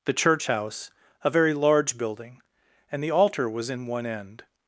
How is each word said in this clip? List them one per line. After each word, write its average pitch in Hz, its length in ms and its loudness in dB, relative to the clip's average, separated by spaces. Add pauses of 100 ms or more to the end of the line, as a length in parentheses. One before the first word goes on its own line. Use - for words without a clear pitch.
The 139 80 0
church 160 360 2
house 110 440 -4 (340)
a 143 60 2
very 160 220 4
large 147 440 2
building, 117 420 -8 (520)
and 143 120 -4
the 156 80 -4
altar 160 380 2
was 117 200 -4
in 127 180 -8
one 120 200 -4
end. 107 380 -10 (220)